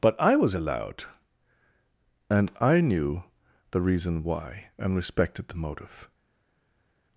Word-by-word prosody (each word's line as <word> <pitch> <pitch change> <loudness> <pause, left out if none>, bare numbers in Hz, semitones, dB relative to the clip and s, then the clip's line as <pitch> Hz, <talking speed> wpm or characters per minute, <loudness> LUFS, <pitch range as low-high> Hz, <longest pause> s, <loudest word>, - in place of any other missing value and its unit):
but 110 -1 +4
I 230 +7 +6
was 295 - +4
allowed 80 - -5 1.2
and 100 -1 +3
I 170 +2 +6
knew 85 - 0 0.5
the 95 - 0
reason 90 -3 0
why, 80 -2 -6
and 95 -1 -2
respected 90 -1 -1
the - - -14
motive. 80 -3 -10
90 Hz, 115 wpm, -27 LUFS, 80-100 Hz, 1.2 s, I